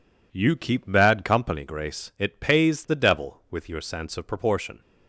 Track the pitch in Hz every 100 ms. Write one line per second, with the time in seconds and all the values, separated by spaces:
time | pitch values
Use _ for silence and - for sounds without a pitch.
0 | _ _ _ 92 120 160 - 123 - 98
1 | 101 104 - 117 120 78 71 76 76 -
2 | - _ 101 _ - 151 160 151 - 147
3 | 117 78 69 - _ 85 - 80 - 85
4 | 80 - - - 113 98 - - _ _